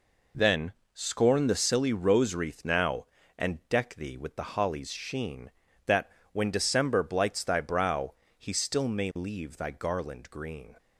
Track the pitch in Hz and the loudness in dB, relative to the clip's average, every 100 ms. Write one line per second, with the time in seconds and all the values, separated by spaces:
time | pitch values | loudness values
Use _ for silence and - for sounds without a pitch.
0 | _ _ _ - 104 85 80 - _ - | _ _ _ 2 4 4 -2 -10 _ -10
1 | - - 117 139 139 98 - 123 135 104 | -10 4 4 6 2 2 2 2 0 2
2 | 92 107 123 87 80 - 82 85 85 62 | 4 6 4 0 -4 -6 0 2 2 -2
3 | - _ _ - - 85 _ 120 123 - | -10 _ _ -4 -4 -4 _ 0 0 -10
4 | 73 64 73 - 78 - 98 76 67 - | -10 -8 -10 -8 -6 -2 0 -2 -8 -10
5 | - 135 107 65 62 _ _ _ - 98 | -8 -6 -6 -8 -16 _ _ _ 2 2
6 | - _ _ 104 104 98 - 131 143 110 | 2 _ _ -2 0 0 2 2 2 0
7 | 80 92 101 - - 87 76 87 92 73 | 2 0 0 0 -2 -2 0 0 0 0
8 | 67 _ _ _ - 92 - 139 131 104 | -4 _ _ _ -6 -4 -2 -2 0 -2
9 | 98 90 92 104 76 - 76 71 85 90 | -4 -4 -6 -6 -10 -8 -8 -4 -4 -2
10 | 73 64 65 - 78 78 57 - _ | -4 -10 -14 -12 -10 -10 -14 -20 _